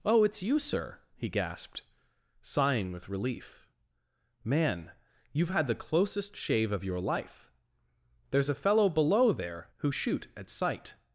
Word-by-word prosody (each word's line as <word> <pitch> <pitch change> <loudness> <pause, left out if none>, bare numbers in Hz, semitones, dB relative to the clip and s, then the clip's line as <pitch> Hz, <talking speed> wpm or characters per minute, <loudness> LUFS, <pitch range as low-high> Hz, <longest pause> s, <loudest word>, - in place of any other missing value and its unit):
"Oh, 220 +1 +6
it's 210 -1 +2
you, 250 +11 +2
sir!" 295 -1 -2 0.2
he - - -4
gasped, - - -4 0.6
sighing 125 -10 +1
with 90 +1 -11
relief. 105 +6 -6 0.7
"Man, 120 - 0 0.4
you've 170 +3 +1
had 155 -6 +2
the 115 - +1
closest 200 +4 0
shave 110 -1 +1
of 100 -2 -2
your 90 -1 -2
life! - - -4 0.8
There's 140 +1 +3
a 145 - +2
fellow 200 +7 +4
below 195 +9 +5
there 85 - -7
who 145 - +1
shoot 140 - -2
at - - -7
sight." - - -2
145 Hz, 145 wpm, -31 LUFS, -, 0.8 s, Oh